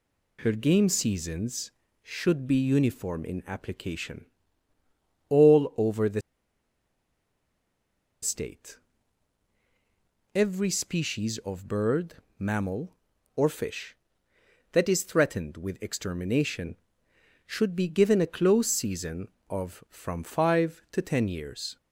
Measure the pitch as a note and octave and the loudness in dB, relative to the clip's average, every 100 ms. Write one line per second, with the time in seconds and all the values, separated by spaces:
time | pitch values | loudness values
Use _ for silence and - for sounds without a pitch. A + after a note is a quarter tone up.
0 | _ _ _ - - A2 C3+ F#3+ G3+ - | _ _ _ -2 -2 0 4 4 4 2
1 | A2+ F#2+ E2 E2 A2+ - - _ _ _ | 0 -2 -4 -6 -6 -6 -12 _ _ _
2 | - - F3+ D#3 B2+ C3+ C3 C#3 C3 - | -14 -2 0 0 0 0 4 4 2 0
3 | F#2 E2+ E2 F2+ - F#2+ - F#2 F#2+ E2 | -6 -6 -6 -8 -8 -10 -10 -8 -8 -8
4 | - D#2 - _ _ _ _ _ _ _ | -10 -14 -18 _ _ _ _ _ _ _
5 | _ _ _ C#3+ D3+ D3+ C#3 - A2 G#2+ | _ _ _ 8 10 8 4 0 -2 0
6 | G#2+ G#2 - _ _ _ _ _ _ _ | -2 -2 -8 _ _ _ _ _ _ _
7 | _ _ _ _ _ _ _ _ _ _ | _ _ _ _ _ _ _ _ _ _
8 | _ _ - - C2 - - - _ _ | _ _ -8 -6 -8 -10 -20 -20 _ _
9 | _ _ _ _ _ _ _ _ _ _ | _ _ _ _ _ _ _ _ _ _
10 | _ _ _ F#3+ G#3 F#3 G3+ - - F3 | _ _ _ 0 0 0 -2 -2 -2 -2
11 | D3+ - G#2+ A2 G2 F#2 F#2+ G2+ G#2+ D3 | -2 -4 -4 -4 -8 -8 -4 -2 0 0
12 | F3 - _ _ G2 G#2+ G2 G2 F3+ _ | -4 -14 _ _ -4 -2 -2 -6 -8 _
13 | _ _ _ - D3+ - - - - _ | _ _ _ 0 0 0 -8 -8 -16 _
14 | _ _ _ _ _ _ _ E3+ F#3 F#3 | _ _ _ _ _ _ _ 0 2 0
15 | - D#3+ C#3+ - D2+ E2 F#2 F2 - - | 2 2 2 0 -8 -8 -8 -8 -10 -6
16 | F#2+ F2 F2+ C3 D3 - E2 - _ _ | -6 -4 0 0 0 -4 -10 -10 _ _
17 | _ _ _ _ _ - A3 F3 F3+ D#3 | _ _ _ _ _ -2 0 0 -2 4
18 | G3+ G#3 E3 - F3 A3 A3+ - G#2+ F2+ | 4 4 2 2 4 4 2 -2 -2 -4
19 | E2 E2 F#2+ _ _ G2 F#2 - - - | -6 -8 -10 _ _ -6 -6 -10 -20 -12
20 | - F2 E2 - E3 E3 E3 - _ - | -8 -8 -6 0 2 2 0 -4 _ -6
21 | F#3 C#3 G#2 E2+ D2 - - - _ | -2 0 0 -4 -10 -10 -14 -14 _